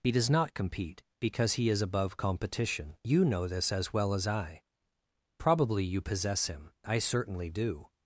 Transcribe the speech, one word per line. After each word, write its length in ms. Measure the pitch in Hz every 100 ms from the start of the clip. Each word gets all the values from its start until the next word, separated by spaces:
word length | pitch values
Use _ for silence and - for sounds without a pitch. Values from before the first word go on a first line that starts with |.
He 60 | 127
does 220 | 120 120
not 240 | 156 160
compete, 480 | - 95 - 82 - _ _
because 340 | 113 - 113
he 160 | - 117
is 140 | 101
above 340 | 101 98 98 -
competition. 800 | 101 90 104 - 117 - 78 -
You 200 | 110 160
know 240 | 175 92 90
this 240 | 90 -
as 220 | 98 92
well 220 | 110 101
as 120 | 101 95
I. 360 | 107 80 80 _ _ _ _ _ _ _ _
Probably 480 | 160 165 123 104
you 160 | 92 95
possess 460 | - 98 101 98 -
him. 240 | 78 80 _
I 140 | - 113
certainly 540 | - 123 120 90 85
do. 400 | 90 113 76 - _